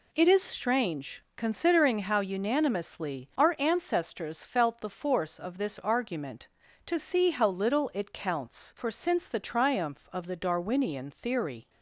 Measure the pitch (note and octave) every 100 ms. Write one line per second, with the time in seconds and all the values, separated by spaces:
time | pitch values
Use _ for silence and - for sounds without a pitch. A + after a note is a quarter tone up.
0 | _ - E4 F#4+ - - A#3+ C4 G#3+ D3+
1 | C#3 - _ - A3+ G#3 E4+ F4 C#4+ G#3+
2 | F#3+ G#3 F#3+ F#3+ G3 C4+ D#4 G3+ E3 -
3 | D3+ C3+ B2+ - D#4 D#4+ D#4 F4 - F#3+
4 | D#3+ - D#3+ E3 - B3 A#3 A3+ G#3+ -
5 | D4 A#3+ D#3 - F#3 F3+ G#3 - G3+ A#3
6 | A#3 D#3+ C#3+ A#2+ - _ _ _ - E4+
7 | - F4+ F4+ C4+ G#3+ F3+ G#3+ D4 C#4 G3
8 | G3+ - G3 D#3+ A#2+ - - - A#3 -
9 | E4+ F4 - B3 - A#3 C4+ B3 D#3 C#3+
10 | - F#3 F3 F3+ F#3 F3 F3+ C4+ A#3 C#3
11 | C#3 - A#3+ B3+ E3+ A#2 - _